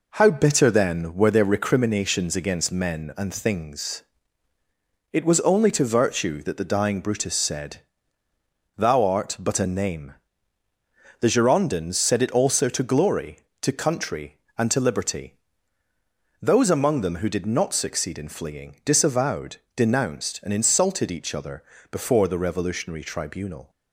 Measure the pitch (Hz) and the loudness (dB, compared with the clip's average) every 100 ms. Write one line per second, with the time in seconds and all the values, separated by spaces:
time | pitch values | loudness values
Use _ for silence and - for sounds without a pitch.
0 | _ - 214 147 147 143 135 107 92 85 | _ 4 4 6 4 6 6 6 2 0
1 | 82 87 107 107 98 101 - 135 117 104 | -4 4 6 6 4 2 2 2 2 0
2 | 98 - 87 92 98 87 - 92 90 80 | 0 -2 -2 -2 -2 -2 -2 -2 -4 -4
3 | 76 71 98 - 117 95 78 71 - - | -8 -8 -8 -4 -4 -4 -8 -10 -10 -10
4 | _ _ _ _ _ _ _ _ _ _ | _ _ _ _ _ _ _ _ _ _
5 | _ 165 160 165 - 196 220 208 127 117 | _ -2 2 4 4 4 2 2 2 2
6 | 131 - 90 73 90 80 90 101 104 98 | 2 0 -4 -4 -6 -6 -2 0 0 -2
7 | 101 104 - - - 76 73 - _ _ | -4 -6 -4 -4 -4 -6 -10 -16 _ _
8 | _ _ _ _ _ _ _ - 110 131 | _ _ _ _ _ _ _ 0 2 4
9 | 98 95 - - 92 107 92 92 98 82 | 2 0 -4 -6 -4 -2 -2 -2 -4 -6
10 | 69 - _ _ _ _ _ _ _ _ | -12 -20 _ _ _ _ _ _ _ _
11 | - _ 117 - 120 165 180 90 80 90 | -20 _ 2 4 4 4 2 -2 -4 -2
12 | - 117 123 123 131 - 127 - 127 135 | 0 2 2 2 2 2 0 -2 0 2
13 | 196 87 76 73 _ _ - 135 160 165 | 2 -2 -6 -16 _ _ -4 0 -2 -2
14 | - 80 73 _ _ - 117 139 127 101 | -6 -8 -10 _ _ -4 0 2 0 0
15 | - 73 71 _ _ _ _ _ _ _ | -4 -8 -14 _ _ _ _ _ _ _
16 | _ _ _ _ 113 214 226 151 143 151 | _ _ _ _ 2 4 4 4 2 2
17 | 92 85 107 104 98 123 190 - - - | -2 -2 -2 -2 -2 -2 0 -4 -4 -6
18 | 92 78 76 - 80 73 69 - - 151 | -6 -8 -12 -10 -10 -10 -16 -8 0 2
19 | 160 123 139 90 67 - _ - 113 127 | 2 2 -2 -4 -8 -16 _ 0 2 2
20 | 107 71 - - - 104 113 - 190 185 | -2 -6 -10 -8 -4 0 2 2 2 0
21 | 104 87 - 76 71 69 _ - _ - | -4 -4 -6 -8 -8 -14 _ -20 _ -10
22 | - 120 95 87 90 85 90 87 - 80 | 2 4 4 0 -2 -2 -4 -4 -8 -10
23 | 76 - 76 92 98 73 - _ _ | -8 -8 -8 -8 -10 -12 -18 _ _